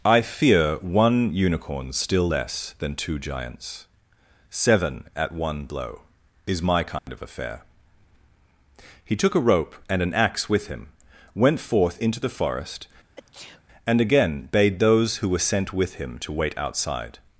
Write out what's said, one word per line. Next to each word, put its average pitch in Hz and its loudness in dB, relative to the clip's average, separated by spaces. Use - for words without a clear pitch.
"I 117 6
fear 85 2
one 110 2
unicorn 80 -2
still 90 0
less 73 -4
than 71 -6
two 78 -6
giants. 65 -10
Seven 85 0
at 78 -2
one 78 -4
blow, 65 -10
is 90 -2
my 87 2
kind - -8
of - -14
affair." 60 -10
He 107 -2
took 190 0
a 131 2
rope 87 4
and 92 0
an 87 0
axe - -2
with 104 2
him, 62 -12
went 131 4
forth 92 2
into 113 -2
the 131 -4
forest, 71 -6
and 117 2
again 101 2
bade 104 4
those 110 4
who 101 -2
were 90 2
sent 98 -2
with 92 -2
him 62 -10
to - -10
wait 76 -2
outside. 64 -6